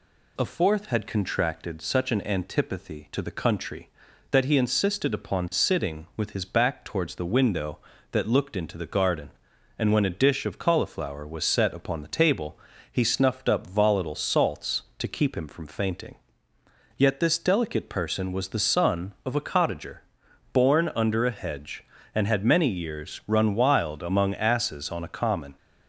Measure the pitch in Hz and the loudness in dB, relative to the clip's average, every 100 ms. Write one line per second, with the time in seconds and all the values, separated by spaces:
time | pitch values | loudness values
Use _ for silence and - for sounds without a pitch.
0 | _ _ _ - 120 - 180 208 208 117 | _ _ _ -6 -6 0 2 2 0 -2
1 | 98 110 95 - 82 80 87 80 - 131 | 0 -2 0 0 -2 -2 -10 -8 -2 -2
2 | - 107 - 98 - - 139 92 - 76 | 0 -2 0 -4 0 -2 -2 -6 -8 -12
3 | 76 - 87 - 120 104 - - - _ | -8 -6 -6 0 0 0 -4 -12 -16 _
4 | - - _ 135 131 143 123 - 202 - | -20 -20 _ 0 4 2 2 0 -2 0
5 | 139 107 - 95 90 - - 180 98 78 | -2 -4 -2 -2 -2 -2 0 0 0 -4
6 | 80 - 104 98 90 113 123 - - 98 | -10 -6 -4 -4 -2 2 0 -2 -6 -4
7 | 87 - 87 120 127 85 76 - - - | -4 -4 0 2 2 0 -4 -8 -16 -20
8 | _ 110 101 123 139 95 80 85 82 101 | _ -2 2 0 0 -6 -6 -8 -2 0
9 | 95 80 73 - _ _ _ - 107 107 | 2 0 -8 -18 _ _ _ -2 2 4
10 | 98 87 139 131 104 - - 165 95 - | 2 4 2 2 -6 -2 0 2 0 -4
11 | 73 71 76 78 - - 110 87 - 82 | -6 -6 -8 -6 -2 0 0 -2 -6 -6
12 | 73 - 165 104 76 - - - - - | -6 2 2 2 -4 -10 -20 -20 -6 -2
13 | 117 - 131 - - - - 98 107 101 | 0 2 2 2 0 0 0 2 4 4
14 | 82 76 - 156 113 73 - - - _ | 0 -4 0 2 2 0 -6 -8 -8 _
15 | - - 139 98 76 - 80 - 98 90 | -8 0 0 0 -8 -10 -10 -2 -2 -2
16 | - - _ _ _ _ _ _ _ - | -10 -14 _ _ _ _ _ _ _ 2
17 | 135 135 165 - - 208 240 110 - - | 2 4 0 2 2 2 2 -2 -2 -4
18 | 82 - 92 92 95 107 - 180 156 87 | -4 -2 -2 -4 -4 -4 0 2 2 2
19 | 92 - 135 139 - 185 156 80 71 - | -6 -8 -4 -4 0 0 0 -2 -10 -14
20 | _ _ _ _ _ 131 127 156 170 117 | _ _ _ _ _ 4 6 4 2 2
21 | 113 110 123 117 85 73 73 - _ - | 2 2 0 -2 -6 -6 -10 -16 _ -20
22 | - 110 104 104 107 170 151 90 80 76 | -6 -2 0 2 4 4 2 0 -4 -6
23 | 71 - - 110 110 104 131 131 82 76 | -10 -12 0 4 4 4 4 4 0 -4
24 | 87 98 98 98 107 120 - 73 - 85 | 0 2 2 0 0 0 -2 -6 -8 -6
25 | 85 - 117 95 71 - _ _ | -8 -2 0 0 -4 -16 _ _